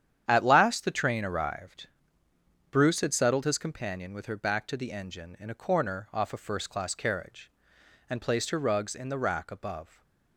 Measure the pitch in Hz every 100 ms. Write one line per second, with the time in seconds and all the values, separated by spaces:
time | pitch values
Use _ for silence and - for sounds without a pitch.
0 | _ _ - 117 113 147 220 - - -
1 | 135 117 98 87 73 - 95 - - _
2 | _ _ _ _ _ _ _ 139 147 170
3 | 160 - 123 135 143 - 160 - 110 92
4 | 90 101 101 104 107 107 - 127 127 101
5 | 95 87 85 90 107 113 - 180 110 95
6 | 110 107 101 127 - 101 - 101 90 -
7 | 117 92 - - - _ _ _ - _
8 | _ 120 - 117 - 165 131 104 104 -
9 | 131 135 117 82 - 95 104 82 82 _
10 | _ _ _